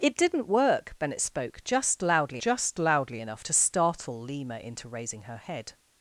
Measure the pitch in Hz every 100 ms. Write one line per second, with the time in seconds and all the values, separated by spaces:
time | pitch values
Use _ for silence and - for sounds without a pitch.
0 | 277 - 339 330 185 220 269 131 - -
1 | 147 - - 147 123 - - 254 - -
2 | 175 165 143 123 233 247 - - 160 147
3 | 131 117 110 110 - - - 185 170 170
4 | - 117 120 143 127 113 117 117 120 117
5 | 117 110 104 117 - 151 - - _ _